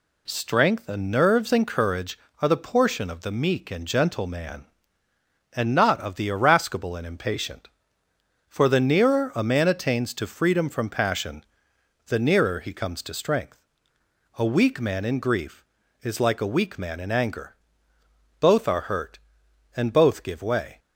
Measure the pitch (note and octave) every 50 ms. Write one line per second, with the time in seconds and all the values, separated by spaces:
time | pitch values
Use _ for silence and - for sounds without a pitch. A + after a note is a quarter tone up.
0 | _ _ _ _ _ - - - - - - A#2 C3 F3+ A3+ A3 - - G#2 G2+
1 | G2 G2 G#2 B2 E3 F#3+ A3 A#3+ A3 - A#3+ A#3 A3 - - - A2+ G2+ F2+ F2+
2 | F#2 F#2 - _ _ _ _ _ - D3+ D#3+ - - - - B3 B3+ A#3 - -
3 | G#2 F2 E2+ E2 - G#2 G2+ A2+ C#3+ F3+ F#3 - - - F#2+ E2+ E2+ E2+ - B2
4 | D3+ F3 - - G2 F2+ F2 E2+ E2 C#2+ C#2 C#2+ C#2+ _ _ _ _ _ _ _
5 | _ _ _ _ _ _ _ _ _ _ - B2 A#2 A#2 B2+ D#3+ G#3+ A#3+ E3+ -
6 | - G#2 F#2+ - G#2+ G2+ G2+ G2 A#2 D3 E3 F3 - - - F2+ F#2 F2+ F2 E2+
7 | E2 E2+ E2+ E2 - A#2+ G#2+ G#2+ - - - - _ - _ _ _ _ _ _
8 | _ _ _ _ _ _ _ _ _ _ _ - C#3+ C3 C3 C3 C3 C3 D3 F3+
9 | A3+ C4 C#4 C4+ C#4 C4 - A#2 A2 A2 B2+ C#3+ D#3+ F3+ F#3 F3+ - C#3+ B2 A#2+
10 | B2 - - - A2 - - - D#3+ F3 F3+ F3 D#3+ D3 - - A2+ G#2 - -
11 | A2 G2 F#2 - - D#2+ C#2+ D2 _ _ _ _ _ _ _ _ _ _ _ _
12 | _ - B2+ A2+ A2+ C#3+ F#3 G3+ C#3+ G2 F2 D#2+ - G#2 - - - F#2 F2 -
13 | - - - - - - D3+ B2 D#2 - - _ _ _ _ _ _ _ _ _
14 | _ _ _ _ _ _ _ - A#2 A2+ A#2+ E3 B3+ C4 C4 - A#2+ G#2 F#2+ F#2+
15 | G2 A2+ C3+ C3 - B2 A#2+ F#2+ D2+ C#2 - - _ _ _ _ _ _ _ _
16 | - A#2+ A2 - A#2+ A#2 A2 - A2 G2+ A2 D#3 A3 - - - F#2 E2+ E2 E2
17 | F2+ G2 A2 B2 B2 A2+ - - - - _ _ _ _ _ _ _ _ _ _
18 | _ _ _ _ _ _ _ _ - E3+ G3+ A3+ - - F2+ E2+ - - G#2 F2
19 | - - - - _ _ _ _ _ _ _ _ _ _ _ - A#2+ A#2 G#2+ D3+
20 | E3 C#3 - - _ - E2+ D#2+ G2 G#2+ B2 A2+ D2 C#2+ - _ _ _ _